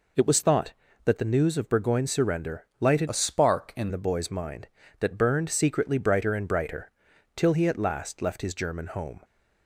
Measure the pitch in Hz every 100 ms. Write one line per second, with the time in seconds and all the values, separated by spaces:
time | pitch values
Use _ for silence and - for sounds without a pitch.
0 | _ - 135 147 - 139 - _ _ _
1 | - 113 110 127 160 160 113 113 104 120
2 | 131 - 113 85 80 82 _ _ 123 147
3 | 160 - - - 135 95 - - 101 92
4 | 95 87 85 92 80 65 - _ - _
5 | 104 101 117 143 160 - 151 - - 135
6 | 104 98 107 107 98 92 78 73 - _
7 | _ _ _ - 170 160 170 - 101 73
8 | - - 90 - 95 - 87 82 82 98
9 | 78 58 _ _ _ _